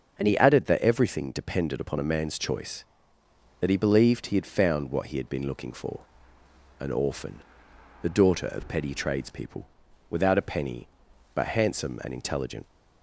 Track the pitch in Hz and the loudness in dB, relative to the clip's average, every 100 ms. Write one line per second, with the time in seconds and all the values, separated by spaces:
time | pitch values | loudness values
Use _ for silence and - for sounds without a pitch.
0 | _ - 104 - 131 139 87 85 - 117 | _ 0 2 6 6 6 4 4 4 4
1 | 117 - 69 - - 95 82 65 - 73 | 0 0 -4 -6 -2 0 0 -2 -4 -2
2 | 73 80 78 - - - - - - _ | 0 0 -2 -4 -4 -4 -6 -14 -16 _
3 | _ _ _ _ _ _ 90 95 107 107 | _ _ _ _ _ _ 0 2 6 6
4 | 120 120 - 101 - - 92 76 69 67 | 6 2 -2 -2 -2 0 2 2 -2 -6
5 | - 71 62 67 69 64 62 - - - | -4 -8 -6 -6 -6 -8 -10 -10 -10 -10
6 | - _ - _ _ _ _ _ 69 60 | -16 _ -20 _ _ _ _ _ -6 -2
7 | 69 - - 50 - - - - - - | -2 -4 -12 -14 -20 -20 -20 -20 -20 -6
8 | 90 98 95 85 - - - 82 73 71 | -2 4 6 4 -4 -6 -6 -4 -4 -4
9 | - 69 - - - - - _ _ - | -4 -4 -6 -10 -10 -12 -14 _ _ -20
10 | _ - 95 95 - 82 69 60 - _ | _ 0 4 2 0 -4 -4 -8 -14 _
11 | _ _ _ - - 113 107 - 71 60 | _ _ _ -4 -2 0 0 0 -6 -8
12 | - 64 - 71 62 53 - _ _ _ | -8 -8 -6 -4 -4 -8 -14 _ _ _